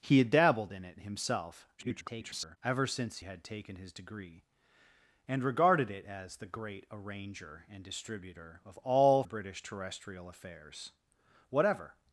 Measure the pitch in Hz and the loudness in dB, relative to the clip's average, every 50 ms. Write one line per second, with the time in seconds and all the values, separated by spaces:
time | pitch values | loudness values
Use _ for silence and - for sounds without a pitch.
0 | - - 143 131 127 113 120 151 170 170 127 110 107 90 101 95 92 90 85 98 | 6 8 8 8 8 8 8 8 8 8 6 4 0 -6 -8 -10 -10 -12 -14 -12
1 | 95 101 101 - - - 123 98 82 85 - - - _ _ - - 123 - - | -10 -8 -6 -6 -2 -2 -2 -2 -2 -6 -12 -16 -20 _ _ -8 -6 -6 -6 -4
2 | - - 117 113 113 - - - - 80 80 _ - 120 131 127 135 123 - - | -8 -10 -10 -10 -10 -10 -10 -10 -10 -12 -14 _ -2 0 2 2 0 0 0 -4
3 | 123 107 - - 90 92 95 87 - - 110 104 98 - 98 90 95 92 - - | -4 -4 -6 -10 -12 -12 -12 -12 -12 -10 -10 -10 -10 -12 -12 -12 -12 -14 -14 -16
4 | 92 - 107 107 95 85 82 87 _ _ _ _ _ _ _ _ _ _ _ _ | -14 -12 -12 -12 -12 -14 -16 -20 _ _ _ _ _ _ _ _ _ _ _ _
5 | _ _ _ _ _ - 131 131 123 135 123 131 165 180 185 156 127 101 101 98 | _ _ _ _ _ -4 -4 0 0 0 2 6 6 6 8 6 4 0 -4 -10
6 | - 101 98 98 92 90 - - 110 92 - 113 110 107 98 98 - _ 113 104 | -10 -10 -12 -10 -10 -12 -14 -14 -12 -12 -10 -10 -8 -8 -10 -12 -14 _ -16 -12
7 | 98 104 101 101 98 101 98 - 92 78 76 78 - _ 107 95 90 95 92 - | -10 -10 -10 -10 -10 -10 -10 -12 -14 -14 -16 -18 -18 _ -16 -16 -14 -12 -12 -12
8 | - - 110 101 90 92 85 87 82 82 80 85 _ - 92 - _ 135 127 135 | -8 -8 -10 -10 -10 -14 -16 -16 -18 -18 -18 -20 _ -20 -20 -10 _ 4 6 8
9 | 139 139 135 135 123 - 113 107 95 95 92 - - - 113 98 95 92 - - | 8 8 8 6 2 -2 -6 -8 -8 -8 -10 -12 -12 -10 -8 -8 -8 -8 -10 -12
10 | - 104 95 90 87 90 87 - - 92 85 80 76 73 - - - - _ _ | -12 -12 -12 -12 -14 -14 -16 -16 -16 -16 -14 -16 -18 -18 -18 -16 -16 -18 _ _
11 | _ _ _ _ _ _ _ _ _ _ 120 143 165 208 190 - 80 76 - _ | _ _ _ _ _ _ _ _ _ _ 0 2 2 2 0 -2 -8 -16 -18 _
12 | _ _ | _ _